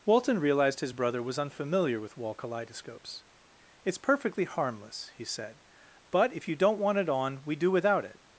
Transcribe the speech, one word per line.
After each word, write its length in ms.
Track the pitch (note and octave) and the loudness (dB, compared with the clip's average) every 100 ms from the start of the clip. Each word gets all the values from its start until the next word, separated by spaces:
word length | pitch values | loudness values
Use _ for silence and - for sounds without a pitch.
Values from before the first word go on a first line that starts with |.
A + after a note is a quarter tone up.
Walton 340 | - A#3 B3 A3 | 6 4 4 2
realized 400 | D3 C#3+ C#3 C3+ | 4 4 4 2
his 140 | C#3 | -6
brother 300 | B2 B2 A#2+ | 0 0 0
was 160 | A#2+ C3 | -4 -4
unfamiliar 640 | C#3+ - C#3+ F#3+ D#3+ A2+ | -6 -6 -2 2 2 0
with 160 | G#2+ - | -6 -8
wall 180 | A2 | -8
kaleidoscopes. 880 | G#2+ A#2+ A#2 A2+ - - A#2+ - - - _ _ _ - - | -8 -8 -8 -10 -14 -14 -16 -16 -18 -20 _ _ _ -20 -6
"It's 140 | F#3+ F3+ | -6 -2
perfectly 460 | - C#4 G#3+ - | 0 2 0 -2
harmless," 680 | F3+ - C3+ G#2+ G#2+ - - | -4 -2 -4 -4 -14 -16 -16
he 100 | - | -14
said. 360 | A2+ - G#2+ A2+ _ - - - _ | -10 -10 -10 -16 _ -20 -20 -20 _
"But 220 | F3+ B3 | 2 2
if 160 | E3 - | 0 -6
you 80 | D3+ | 2
don't 220 | F#3+ G#3+ | 2 4
want 200 | G3+ G3+ | 0 2
it 120 | F3 | 2
on, 320 | C3+ C3+ C3+ | 0 0 -4
we 120 | D3 D3+ | -6 0
do 140 | F3 | 2
without 340 | F#3 G3 F#3+ | 4 4 2
it." 160 | F#2+ - _ | -2 -14 _